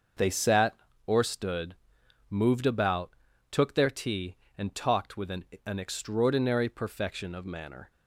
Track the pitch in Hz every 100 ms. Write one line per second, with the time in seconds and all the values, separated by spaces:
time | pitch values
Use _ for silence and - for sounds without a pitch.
0 | _ - 95 - - 107 113 _ _ _
1 | - 113 117 - 95 87 85 - _ _
2 | _ _ _ 101 113 123 131 110 101 90
3 | 87 _ _ _ _ - 143 - 139 -
4 | 127 101 90 - _ - 101 - 127 107
5 | - - 95 92 - - - 98 92 -
6 | - 110 123 139 127 120 117 - 110 -
7 | 98 - 95 87 92 82 76 64 - _